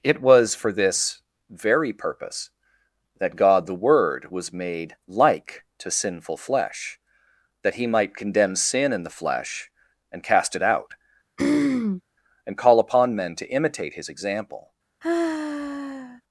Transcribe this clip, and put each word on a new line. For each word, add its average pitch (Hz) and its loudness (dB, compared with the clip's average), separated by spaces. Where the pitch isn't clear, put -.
It 143 2
was 127 8
for - -2
this 95 0
very 113 0
purpose - -8
that 87 -2
God 95 4
the 92 -6
Word 92 2
was 90 -8
made 85 -8
like 104 0
to 92 -10
sinful 85 -6
flesh, - -6
that 98 0
He 120 -4
might 107 0
condemn 101 2
sin 131 0
in 95 -4
the 82 -12
flesh, - -8
and 87 -14
cast 98 2
it 90 -4
out, 95 -2
and 101 -8
call 120 6
upon 123 2
men 87 -4
to - -12
imitate 127 -4
His 80 -14
example. 98 -8